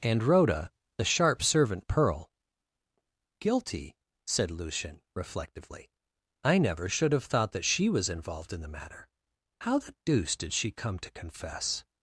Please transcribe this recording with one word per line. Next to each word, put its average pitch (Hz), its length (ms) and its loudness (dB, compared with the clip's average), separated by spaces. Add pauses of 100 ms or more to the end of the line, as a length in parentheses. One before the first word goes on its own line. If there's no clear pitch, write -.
"And 113 200 2
Rhoda, 123 480 4 (260)
the 113 80 -2
sharp - 380 2
servant 110 440 2
pearl, 85 440 2 (1080)
guilty," 196 560 -2 (300)
said - 240 0
Lucian, 80 520 -8 (140)
reflectively. - 760 -10 (540)
"I 175 160 4
never 90 300 2
should 147 240 2
have 139 120 0
thought 110 280 0
that 92 120 -4
she 196 240 2
was 107 200 2
involved 85 440 -6
in 85 80 -6
the 78 80 -10
matter. - 400 -14 (520)
How 262 180 0
the - 160 -8 (100)
deuce 127 320 2
did 82 160 -6
she - 180 -2
come 95 280 -6
to - 120 -14
confess?" - 760 -8 (180)